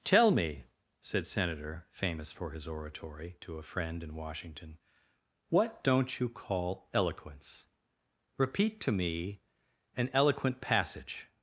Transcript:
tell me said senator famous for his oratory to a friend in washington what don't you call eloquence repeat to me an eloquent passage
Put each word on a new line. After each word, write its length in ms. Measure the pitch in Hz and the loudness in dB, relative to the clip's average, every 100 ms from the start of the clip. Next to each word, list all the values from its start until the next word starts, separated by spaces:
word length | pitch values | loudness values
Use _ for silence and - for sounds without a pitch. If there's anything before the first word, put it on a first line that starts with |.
tell 280 | - 202 226 | 6 8 8
me 340 | 135 82 69 - _ _ _ | 6 2 -2 -12 _ _ _
said 280 | - 101 82 | -2 -2 0
senator 580 | - 90 78 76 80 - | 0 0 -2 -6 -8 -12
famous 400 | - 92 80 78 | -4 -4 -4 -8
for 200 | - 82 | -8 -6
his 160 | 78 78 | -6 -6
oratory 720 | 78 76 - 80 73 85 87 | -6 -8 -10 -12 -10 -12 -12
to 160 | - 80 | -10 -10
a 60 | |
friend 400 | 78 95 82 82 | -6 -4 -4 -4
in 120 | 80 | -6
washington 600 | 78 78 78 87 78 80 78 _ _ _ _ _ _ _ | -8 -8 -8 -10 -12 -14 -16 _ _ _ _ _ _ _
what 360 | 175 226 - | 2 2 0
don't 360 | - 131 127 - | 4 4 4 -2
you 100 | 123 | -4
call 600 | - - 95 90 95 _ | -4 -2 0 0 -4 _
eloquence 760 | 113 90 85 78 71 - - - _ _ _ _ _ _ - | 2 2 -2 -12 -14 -14 -16 -18 _ _ _ _ _ _ -2
repeat 440 | 131 - 214 220 | 0 2 0 2
to 100 | - | 0
me 500 | 98 87 82 92 104 _ _ _ _ _ - | 2 2 0 -4 -8 _ _ _ _ _ -4
an 120 | 123 | 0
eloquent 480 | 131 143 139 131 - | 4 4 4 0 -2
passage 680 | - 110 87 - - - - _ | 2 2 2 -6 -10 -12 -14 _